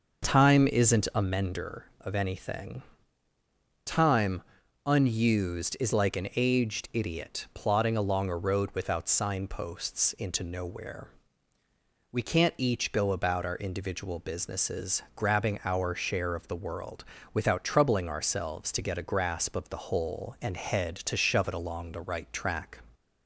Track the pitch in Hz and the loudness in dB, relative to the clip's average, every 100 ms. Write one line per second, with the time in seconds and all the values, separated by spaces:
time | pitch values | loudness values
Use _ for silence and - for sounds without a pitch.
0 | _ _ - 135 139 143 139 120 117 113 | _ _ 4 8 10 8 6 6 6 4
1 | - 110 95 92 95 90 85 85 - _ | 2 0 0 0 -2 -4 -6 -12 -16 _
2 | - 101 95 92 - - 98 127 - _ | -4 -2 -2 -4 -6 -8 -8 -12 -14 _
3 | _ _ _ _ _ _ _ _ - - | _ _ _ _ _ _ _ _ -4 2
4 | 160 120 101 92 - _ _ _ 139 143 | 4 4 2 -2 -8 _ _ _ 2 4
5 | 135 110 117 107 90 87 85 - 127 110 | 4 4 4 4 2 -2 -4 -2 0 2
6 | 101 92 95 - 127 127 117 - - 117 | 2 0 -4 0 2 2 0 -4 -4 -4
7 | 101 80 - - - - 110 104 113 113 | -2 -6 -8 -12 -12 -4 2 2 2 2
8 | 98 95 98 87 98 101 101 92 - 85 | 2 2 0 0 2 2 0 -2 -2 -2
9 | - - 101 95 95 - 85 90 - - | 0 0 0 -2 -4 -6 -6 -6 -8 -2
10 | - - 98 - 90 90 90 107 135 - | -2 -2 -4 -4 -4 -6 -6 -8 -10 -12
11 | - - _ _ _ _ _ _ _ _ | -14 -20 _ _ _ _ _ _ _ _
12 | _ 123 - 165 170 - 127 120 - 107 | _ -4 2 4 4 2 -2 0 -2 0
13 | 101 92 92 90 87 90 98 92 95 90 | 0 0 0 0 -4 -4 -6 -4 -6 -6
14 | 98 85 80 85 - - - 92 95 - | -6 -8 -6 -8 -6 -4 -4 -4 -4 -6
15 | - - 104 104 107 101 92 92 90 90 | -6 -2 2 2 2 -2 -2 0 -2 -2
16 | - 95 87 85 - 87 90 87 92 - | -2 -2 -2 -4 -6 -6 -6 -6 -8 -12
17 | - - - 107 113 92 - 151 139 101 | -16 -20 -4 0 2 0 2 4 4 4
18 | 87 76 - 98 80 78 - - 95 87 | 0 -4 -2 -2 -4 -6 -6 -4 -4 -4
19 | 87 98 90 82 - 92 - - - 90 | -2 0 0 -2 -2 -4 -6 -10 -2 -2
20 | 80 - 104 - 120 92 - 110 85 85 | -2 -4 -8 -6 -6 -6 -2 -2 -2 -4
21 | - 101 - 113 95 90 85 85 85 80 | -4 0 2 2 0 -4 -4 -6 -8 -8
22 | 85 85 - - 95 85 87 - - _ | -6 -6 -6 -6 -4 -4 -8 -18 -20 _
23 | _ _ | _ _